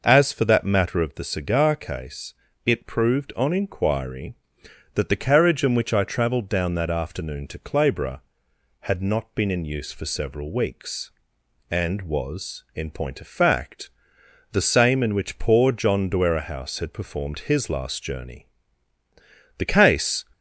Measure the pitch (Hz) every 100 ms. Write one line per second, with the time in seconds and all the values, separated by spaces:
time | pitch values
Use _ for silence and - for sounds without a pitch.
0 | 117 135 143 - 107 110 98 98 87 87
1 | 80 - - 80 69 123 151 151 - 65
2 | 64 - - _ _ _ - 117 - -
3 | 117 135 135 - 139 185 196 - 80 69
4 | 65 65 80 - _ _ - - _ -
5 | 101 - 131 147 175 147 135 120 110 107
6 | 98 - 117 127 98 95 90 85 82 85
7 | 80 - 80 71 71 - - 143 151 82
8 | 67 65 _ _ _ _ _ _ - 95
9 | 95 107 - - 104 90 78 73 - -
10 | 78 - 71 73 73 110 104 - - -
11 | - _ _ _ _ _ _ 87 85 101
12 | 90 76 65 87 - - _ - 80 -
13 | 71 67 - - 175 67 - - - _
14 | _ _ _ _ _ 101 - 127 120 131
15 | 117 101 - - - 113 131 117 107 101
16 | 95 92 87 80 76 69 65 - 80 -
17 | - 73 71 78 - 143 - 69 65 -
18 | - 65 62 60 _ _ _ _ _ _
19 | _ _ _ - _ - - 196 185 78
20 | - - - _